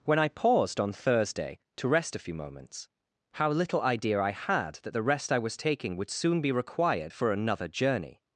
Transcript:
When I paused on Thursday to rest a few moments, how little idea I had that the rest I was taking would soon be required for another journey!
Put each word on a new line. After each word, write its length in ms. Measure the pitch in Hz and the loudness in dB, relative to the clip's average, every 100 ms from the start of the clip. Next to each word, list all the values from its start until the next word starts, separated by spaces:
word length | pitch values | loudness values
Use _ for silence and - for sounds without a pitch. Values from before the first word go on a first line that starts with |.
When 140 | - 156 | 4 4
I 120 | 151 | 2
paused 500 | - 233 240 98 - | 2 4 4 4 0
on 140 | 101 | -2
Thursday 640 | - - 120 104 - 69 76 _ | 0 2 4 2 -2 -6 -8 _
to 120 | - 123 | -4 2
rest 280 | 160 160 | 2 0
a 60 | - | -10
few 120 | - | -8
moments, 540 | 80 73 69 64 - - _ _ _ _ | -8 -8 -12 -16 -16 -18 _ _ _ _
how 180 | - 151 | -2 0
little 320 | 151 175 170 | 0 0 0
idea 360 | 127 120 113 101 | 0 0 2 2
I 120 | 98 | 0
had 480 | 104 - 185 82 - | -2 -2 -2 -2 -8
that 140 | 107 | -6
the 100 | 117 | -2
rest 300 | 113 143 - | 0 0 0
I 60 | 131 | -2
was 180 | 113 - | -2 -4
taking 400 | 156 147 107 90 | -2 -2 -4 -4
would 140 | 101 | -6
soon 300 | - 170 170 | 0 0 2
be 120 | 143 | 2
required 600 | 123 123 - 170 101 78 | 0 -2 0 0 0 -4
for 220 | - 117 | -2 0
another 340 | 101 110 101 85 | 2 0 -2 -4
journey! 540 | - 131 123 73 69 _ | 0 0 0 -4 -14 _